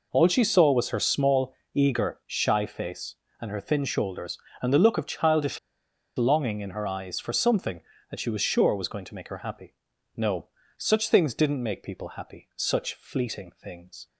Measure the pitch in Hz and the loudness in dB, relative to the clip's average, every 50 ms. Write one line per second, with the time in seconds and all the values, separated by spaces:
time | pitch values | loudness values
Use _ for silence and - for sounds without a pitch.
0 | _ _ - 131 160 180 - 254 233 - - 185 165 147 135 123 113 - - 104 | _ _ 4 4 6 6 6 2 2 4 6 6 6 6 6 2 2 0 -2 -2
1 | - - - - 139 139 139 131 131 - _ _ _ _ _ 139 143 139 123 123 | -2 -2 0 2 2 4 4 2 0 -2 _ _ _ _ _ 2 2 2 2 0
2 | 104 87 80 _ _ _ - - - - 110 107 107 - - - 98 87 90 - | -2 -2 -4 _ _ _ -6 -2 0 2 2 2 0 -4 -6 -8 -6 -6 -6 -8
3 | - - - _ _ _ _ _ 117 104 101 104 - - 151 143 139 127 - 135 | -12 -14 -14 _ _ _ _ _ -8 -6 -6 -6 -2 -2 -2 0 0 -2 -2 -2
4 | 107 95 92 90 87 87 - - _ - - - - 123 135 156 190 220 - - | -2 -2 -4 -8 -10 -10 -12 -14 _ -20 -10 -4 0 2 4 6 6 6 4 2
5 | - - - - - 160 156 156 143 139 - - _ _ _ _ _ _ _ _ | -4 -6 -6 0 2 2 2 2 0 -2 -6 -8 _ _ _ _ _ _ _ _
6 | _ _ _ 131 120 127 147 160 147 117 104 104 101 98 92 107 104 98 95 95 | _ _ _ 0 2 2 2 2 2 -2 -4 -4 -6 -6 -6 -4 -4 -4 -4 -4
7 | 95 92 87 - - - 120 - - 240 240 190 - - 90 87 _ _ _ _ | -6 -6 -8 -8 -6 -4 -4 0 2 2 2 2 0 -2 -6 -6 _ _ _ _
8 | _ _ - - - 120 107 101 - - - 233 208 139 107 98 92 - - 101 | _ _ -10 -6 -4 -4 -2 -2 -4 -2 0 2 2 2 2 0 -4 -6 -8 -10
9 | 95 - - 95 87 - 98 95 - 113 - _ 95 - _ _ _ _ _ _ | -10 -10 -12 -12 -10 -10 -10 -8 -8 -10 -10 _ -16 -20 _ _ _ _ _ _
10 | _ _ _ - 110 107 95 87 - _ _ _ _ _ _ _ - - 220 214 | _ _ _ -2 -2 0 0 -2 -6 _ _ _ _ _ _ _ 0 0 0 0
11 | - - - 196 165 139 - - 156 143 143 135 123 113 98 - - - - - | 2 4 4 4 4 2 2 0 0 0 2 -2 -2 -4 -4 -4 -6 -10 -10 -8
12 | 95 87 - - 87 _ - - _ _ _ - - - - 117 - - - _ | -10 -10 -10 -10 -12 _ -14 -20 _ _ _ -8 -4 -2 -2 -2 -2 -4 -12 _
13 | _ - - 135 123 117 - - 92 87 _ _ - 104 90 87 87 92 - - | _ -6 -4 -4 -4 -4 -6 -10 -12 -14 _ _ -14 -14 -14 -14 -16 -20 -20 -20
14 | - _ _ | -20 _ _